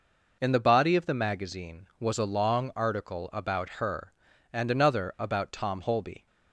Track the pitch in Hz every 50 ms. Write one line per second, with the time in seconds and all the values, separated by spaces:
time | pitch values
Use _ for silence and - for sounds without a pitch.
0 | _ _ _ _ _ _ _ _ 127 127 131 120 110 120 117 123 147 165 175 175
1 | 170 - 143 120 110 107 101 90 98 90 90 92 90 82 85 82 95 _ _ _
2 | 117 113 107 - 107 101 101 101 104 110 120 123 127 131 - 110 113 113 104 104
3 | - - 95 87 87 - - 107 92 104 95 90 92 - - - 117 104 87 -
4 | - - _ _ _ _ _ _ _ _ - 117 120 120 123 131 143 151 127 107
5 | 92 85 - - 113 104 110 101 98 - - - 110 101 95 92 85 117 117 113
6 | 90 87 80 - _ _ _ _ _ _